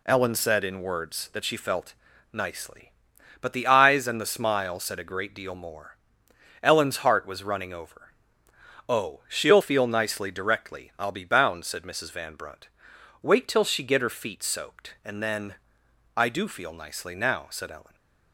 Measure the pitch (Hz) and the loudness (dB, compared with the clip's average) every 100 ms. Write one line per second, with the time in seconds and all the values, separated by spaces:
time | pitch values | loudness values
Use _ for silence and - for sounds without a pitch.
0 | - 127 123 113 117 104 95 95 92 87 | 4 4 4 2 2 2 0 -4 -4 -4
1 | 80 - - 107 - 113 - 90 - _ | -6 -10 -8 -6 -6 -6 -4 -4 -4 _
2 | _ _ _ 107 92 - - - - _ | _ _ _ -6 -6 -8 -16 -18 -20 _
3 | _ _ - - 127 127 120 131 135 139 | _ _ -20 -10 -6 -2 6 8 8 6
4 | 120 117 104 - 113 104 95 87 - 92 | 0 -4 -6 -2 0 0 -2 -6 -8 -8
5 | 82 92 101 101 92 92 85 78 73 - | -6 -6 -6 -8 -10 -10 -12 -14 -20 -20
6 | _ _ _ _ - - 135 156 139 123 | _ _ _ _ -20 -2 4 6 4 2
7 | 131 104 95 95 98 101 90 87 80 - | 2 2 0 -8 -4 -6 -6 -12 -14 -20
8 | - _ _ _ _ _ - - - 120 | -20 _ _ _ _ _ -20 -20 -2 -2
9 | 87 69 _ - 147 202 - 139 123 113 | -2 -10 _ 0 8 8 8 2 2 2
10 | 110 - 98 92 98 110 - 71 - - | 0 -4 -8 -4 0 0 -2 -18 -18 -8
11 | 101 95 90 120 135 87 - 87 87 - | -8 -8 2 4 4 0 -8 -10 -10 -12
12 | 80 87 80 78 76 - - _ - - | -10 -10 -12 -12 -16 -16 -20 _ -20 -20
13 | - _ 135 220 - 226 202 - 127 135 | -20 _ 2 2 4 0 0 -2 0 0
14 | 120 - 113 - - - 73 _ - - | 0 -6 -12 -8 -6 -6 -8 _ -20 -16
15 | 107 104 110 107 101 - _ _ _ _ | -12 -6 -4 -4 -6 -14 _ _ _ _
16 | _ - 120 131 208 - 85 82 76 - | _ 0 0 0 -6 -8 -12 -12 -14 -12
17 | 90 90 123 98 71 - 87 78 - _ | -10 -4 -2 -2 -8 -12 -12 -14 -20 _
18 | _ _ _ | _ _ _